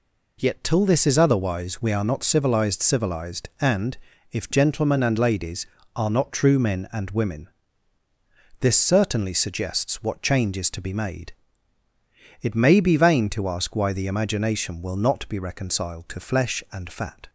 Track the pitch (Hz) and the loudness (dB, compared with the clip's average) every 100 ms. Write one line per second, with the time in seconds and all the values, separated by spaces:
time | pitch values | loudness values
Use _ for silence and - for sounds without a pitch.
0 | _ _ _ _ 127 - - 165 202 165 | _ _ _ _ -4 -2 0 2 4 4
1 | 151 135 165 104 92 87 90 - 113 101 | 4 4 4 4 0 -4 -6 -4 -2 0
2 | 104 - - 156 139 110 107 - - 135 | -2 2 2 4 2 2 0 0 0 0
3 | 104 82 85 - - _ 143 101 113 - | -2 -4 -8 -12 -14 _ 0 0 -4 -8
4 | - _ _ 117 - 135 151 - 151 139 | -18 _ _ -8 -2 2 2 2 0 2
5 | 123 110 120 104 85 87 - _ _ - | 0 2 0 0 -4 -8 -10 _ _ -4
6 | 107 110 139 - 139 139 113 92 95 113 | 0 0 -2 2 4 4 2 -2 -6 -8
7 | 95 101 107 76 80 _ _ _ _ _ | -4 -2 -2 -6 -16 _ _ _ _ _
8 | _ _ _ _ _ - 120 - - 185 | _ _ _ _ _ -2 2 4 6 4
9 | 196 117 98 90 104 - 92 - - - | 4 0 0 0 -2 -2 -4 -2 -2 -2
10 | 110 - - 135 110 95 87 - 92 101 | -4 -4 0 2 2 0 -4 -4 -6 -6
11 | 104 85 85 - _ _ _ _ _ _ | -6 -8 -14 -20 _ _ _ _ _ _
12 | _ _ - - 120 113 127 202 180 151 | _ _ -20 -6 -4 2 6 6 4 4
13 | 165 147 104 - 95 87 - 110 101 95 | 4 4 0 -2 -4 -4 -4 -2 -2 -2
14 | 95 101 107 104 110 110 - 85 90 95 | -4 -4 -2 -2 -2 -2 -6 -8 -6 0
15 | 117 - - 104 90 - 92 - 85 85 | 0 -2 -6 -8 -8 -8 -2 -2 -2 -8
16 | - - - 131 123 - - 98 87 - | -12 -12 -2 -2 0 -6 -10 -12 -12 -10
17 | 101 - - | -10 -10 -20